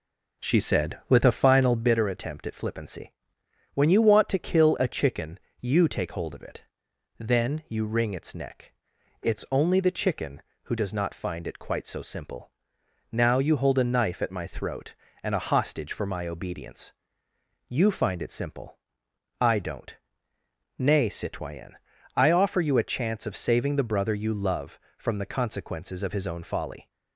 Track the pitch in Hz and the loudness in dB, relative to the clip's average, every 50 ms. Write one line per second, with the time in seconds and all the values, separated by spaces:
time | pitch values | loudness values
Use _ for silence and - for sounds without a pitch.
0 | _ _ _ _ _ _ _ _ - - - 107 - - 101 78 76 82 - - | _ _ _ _ _ _ _ _ -4 0 2 2 2 4 2 2 2 -2 -6 -10
1 | _ _ 127 120 - 127 - - - 135 131 135 131 127 120 113 113 120 117 113 | _ _ 4 6 6 4 4 6 4 6 6 6 4 4 2 2 2 2 2 2
2 | 110 98 92 - - 85 76 76 - - - - - 101 - 82 78 - - - | 2 -2 -2 -4 -6 -8 -8 -8 -10 -10 -8 -6 -8 -6 -6 -8 -10 -10 -10 -10
3 | - - _ _ _ _ _ _ _ _ _ _ _ _ _ 135 143 156 180 214 | -10 -14 _ _ _ _ _ _ _ _ _ _ _ _ _ 0 4 6 6 6
4 | 226 214 208 208 208 - - 180 - - - 160 160 156 156 - - 120 - - | 8 8 6 6 6 2 -2 -4 -2 2 4 6 6 6 4 2 0 -2 0 0
5 | - 131 - - 82 78 87 - _ _ _ _ - 123 131 175 175 160 - - | 0 0 0 0 -8 -8 -10 -14 _ _ _ _ -2 2 4 4 4 4 2 -2
6 | 92 - - 98 85 78 78 - - - - - _ _ _ _ _ _ _ _ | -4 -2 -4 -4 -4 -4 -6 -10 -14 -16 -18 -20 _ _ _ _ _ _ _ _
7 | _ _ _ _ 113 107 120 120 117 123 147 156 - _ 113 107 107 107 110 117 | _ _ _ _ -2 0 2 2 2 0 -4 -6 -6 _ -2 -2 -2 0 0 0
8 | 117 107 98 85 - - - 85 73 52 - _ - _ _ _ _ _ _ _ | 0 0 -4 -6 -8 -8 -8 -8 -10 -10 -10 _ -20 _ _ _ _ _ _ _
9 | _ _ _ _ - 117 110 - - _ 135 135 156 175 185 190 170 180 - - | _ _ _ _ -2 -2 -2 -2 -4 _ 0 2 2 4 2 2 2 0 -2 2
10 | - 196 - - - 69 69 - _ _ _ _ _ - 120 110 107 92 107 104 | -2 -2 -2 -2 -8 -8 -10 -14 _ _ _ _ _ -4 -2 -2 -2 -2 0 -2
11 | 101 - - - - - 85 85 85 82 - - - - 95 82 - - - 78 | -2 -2 -4 -6 -6 -4 -4 -4 -6 -8 -8 -8 -6 -4 -4 -4 -4 -6 -8 -6
12 | 71 - - 82 73 - 64 62 - _ _ _ _ _ _ _ _ _ _ _ | -6 -6 -8 -8 -8 -8 -10 -12 -12 _ _ _ _ _ _ _ _ _ _ _
13 | _ _ - 117 120 120 123 135 139 147 156 120 131 139 135 131 123 120 123 123 | _ _ -2 0 2 2 2 2 2 2 2 4 4 2 4 4 2 2 2 2
14 | 113 92 92 - 101 - 92 92 85 - - - - 87 71 62 - - - _ | 0 0 0 -4 -6 -4 -4 -6 -6 -6 -4 -4 -4 -4 -4 -6 -10 -14 -20 _
15 | _ _ _ _ - 107 104 92 - - 147 131 110 - - - 73 - - - | _ _ _ _ -4 -2 -2 -2 0 0 0 0 0 -2 -6 -6 -8 -8 -6 -6
16 | 104 98 95 87 87 85 85 85 95 90 87 - 62 58 - - - - _ _ | -4 -4 -4 -4 -4 -6 -6 -6 -6 -6 -6 -6 -10 -12 -12 -12 -12 -12 _ _
17 | _ _ _ _ _ _ _ _ _ _ _ _ _ _ 123 135 185 214 - - | _ _ _ _ _ _ _ _ _ _ _ _ _ _ 2 4 4 4 4 2
18 | 135 101 90 85 80 - - - 95 80 - - 52 - - _ _ _ _ _ | 0 0 0 -4 -4 -4 -4 -4 -4 -6 -8 -12 -14 -14 -16 _ _ _ _ _
19 | _ _ _ _ _ _ _ _ 123 117 113 107 87 - 71 64 - - - _ | _ _ _ _ _ _ _ _ 2 2 2 2 -2 -4 -8 -8 -12 -18 -20 _
20 | _ _ _ _ _ _ _ _ _ _ _ _ _ _ _ - 127 135 156 151 | _ _ _ _ _ _ _ _ _ _ _ _ _ _ _ -2 2 4 4 4
21 | 127 101 - - - 80 - - 76 73 76 65 53 50 - - _ _ _ _ | 2 0 -2 -4 -4 -6 -6 -8 -10 -10 -10 -12 -14 -16 -20 -20 _ _ _ _
22 | _ - _ 135 131 151 170 175 196 190 - 185 170 151 139 120 107 - - - | _ -6 _ 2 2 4 4 4 2 2 0 -2 0 4 2 2 2 0 -4 -4
23 | 120 113 113 - - 107 95 - - - 120 120 123 143 147 139 131 107 110 98 | -4 -4 -4 -4 -4 -6 -4 -2 2 2 2 2 2 0 0 0 0 0 0 0
24 | 98 110 107 104 107 110 110 104 98 95 90 76 71 71 - _ _ _ _ _ | 0 0 -2 0 0 -2 -2 0 0 0 0 0 -4 -8 -14 _ _ _ _ _
25 | - 117 107 101 98 - - - 123 110 - 101 - - 87 82 85 - 92 90 | -4 -2 -2 -2 -4 -4 -2 -4 -2 -2 -4 -6 -6 -6 -8 -8 -6 -8 -6 -4
26 | 98 90 - 101 92 92 85 85 85 - - 87 80 69 - 50 - _ _ _ | -4 -2 -2 -2 -2 -2 -4 -6 -6 -4 -4 -4 -4 -4 -8 -12 -16 _ _ _
27 | _ _ _ | _ _ _